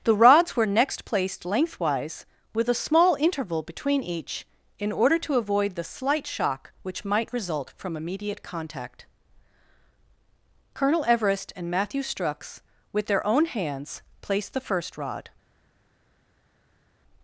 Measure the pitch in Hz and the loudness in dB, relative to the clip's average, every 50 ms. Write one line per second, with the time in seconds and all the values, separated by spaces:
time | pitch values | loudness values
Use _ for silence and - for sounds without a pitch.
0 | _ 233 220 202 226 240 277 330 349 - - 240 220 202 196 214 269 - - - | _ 2 6 8 10 10 10 10 6 2 0 0 0 2 4 2 2 2 -2 -12
1 | - - - 196 185 190 - - - 180 196 240 320 330 - - 175 156 143 127 | -6 -2 -2 0 0 -2 -4 -8 -6 -2 0 0 0 0 -2 -2 0 0 0 0
2 | 135 160 - - - _ _ _ _ _ - 220 226 240 240 - - - 302 330 | -2 -6 -10 -14 -18 _ _ _ _ _ -2 0 0 0 0 -2 0 2 4 6
3 | 349 370 302 220 285 339 - - 233 170 170 160 156 - - - - 285 285 277 | 6 6 4 4 2 0 0 0 -4 -2 -2 -2 -2 -4 -12 -4 -2 0 0 0
4 | 240 - 175 165 160 - - - - _ _ _ _ _ _ _ 202 214 202 165 | 0 -2 -6 -6 -6 -8 -10 -12 -12 _ _ _ _ _ _ _ -6 -4 0 2
5 | 220 277 320 330 - - 285 247 214 202 202 202 202 202 180 175 - - - - | 4 4 4 2 0 0 -2 -2 0 0 0 0 0 0 -4 -6 -8 -8 -10 -4
6 | 254 269 294 311 - - - - 185 147 135 - _ - _ - - 190 180 - | -2 -2 -2 -2 -4 -8 -4 -2 -2 -2 -2 -4 _ -20 _ -10 -10 -8 -8 -6
7 | - 196 202 220 233 - - 247 196 175 160 147 135 - - - - 185 165 156 | -4 -2 -2 -2 -2 -2 -6 -6 -4 -2 -4 -4 -4 -8 -12 -10 -8 -6 -6 -6
8 | 156 170 185 190 208 208 - - - - - 170 160 151 - 143 123 127 - - | -6 -6 -8 -6 -6 -8 -8 -8 -10 -8 -8 -8 -8 -6 -8 -10 -10 -10 -12 -20
9 | - _ _ _ _ _ - - _ _ _ _ _ _ _ _ _ _ _ _ | -20 _ _ _ _ _ -20 -20 _ _ _ _ _ _ _ _ _ _ _ _
10 | _ _ _ _ _ _ _ _ _ _ _ _ _ _ _ - 269 277 311 339 | _ _ _ _ _ _ _ _ _ _ _ _ _ _ _ 0 2 2 2 2
11 | 254 233 233 226 220 196 196 190 - - - 180 175 170 175 180 202 - - 277 | 4 2 2 2 4 0 0 0 -4 -12 -10 -8 -6 -2 -2 -2 -2 -2 -4 -6
12 | 262 - - - 185 151 147 _ - - - - _ _ _ _ _ _ - 208 | -4 -6 -6 -4 -4 -4 -4 _ -12 -18 -18 -20 _ _ _ _ _ _ -4 -4
13 | 208 - 202 190 - 208 220 277 330 320 - 233 175 151 139 135 143 - - - | 0 0 0 0 2 2 2 2 2 0 0 -2 -2 -2 -4 -6 -8 -10 -14 -16
14 | - _ - - - - 196 202 - - - 262 - - 202 175 160 - - - | -16 _ -20 -18 -4 -2 -2 -2 -2 -4 -8 -8 -4 -2 -2 -2 -2 -6 -10 -8
15 | 143 131 113 110 - - _ _ _ _ _ _ _ _ _ _ _ _ _ _ | -6 -6 -6 -8 -10 -14 _ _ _ _ _ _ _ _ _ _ _ _ _ _
16 | _ _ _ _ _ _ _ _ _ _ _ _ _ _ _ _ _ _ _ _ | _ _ _ _ _ _ _ _ _ _ _ _ _ _ _ _ _ _ _ _
17 | _ _ _ _ | _ _ _ _